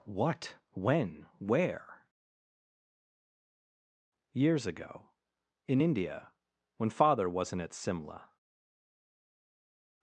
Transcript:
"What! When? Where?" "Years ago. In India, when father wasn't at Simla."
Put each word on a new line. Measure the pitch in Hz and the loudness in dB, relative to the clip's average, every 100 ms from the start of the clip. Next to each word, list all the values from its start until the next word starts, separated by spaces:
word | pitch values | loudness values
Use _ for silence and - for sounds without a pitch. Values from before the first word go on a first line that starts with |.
"What! | - 98 143 - - - _ | -8 -2 0 -2 -10 -16 _
When? | 95 98 156 101 78 82 _ | -2 2 2 0 -6 -20 _
Where?" | 101 127 175 - - - _ _ _ _ _ _ _ _ _ _ _ _ _ _ _ _ _ _ _ _ _ _ _ | 0 2 2 -4 -12 -20 _ _ _ _ _ _ _ _ _ _ _ _ _ _ _ _ _ _ _ _ _ _ _
"Years | 123 147 160 | 2 2 2
ago. | 101 82 80 - - _ _ _ _ _ - | -2 -6 -14 -16 -20 _ _ _ _ _ 0
In | 131 | 2
India, | 165 120 85 71 - _ _ _ _ _ | 4 2 -2 -6 -14 _ _ _ _ _
when | 113 | -4
father | - 151 127 92 | 4 4 6 2
wasn't | 90 90 90 | 0 -2 -4
at | 82 | -6
Simla." | - - 85 76 82 - _ _ _ _ _ _ _ _ _ _ _ _ _ _ _ _ _ | -6 -4 -4 -6 -16 -20 _ _ _ _ _ _ _ _ _ _ _ _ _ _ _ _ _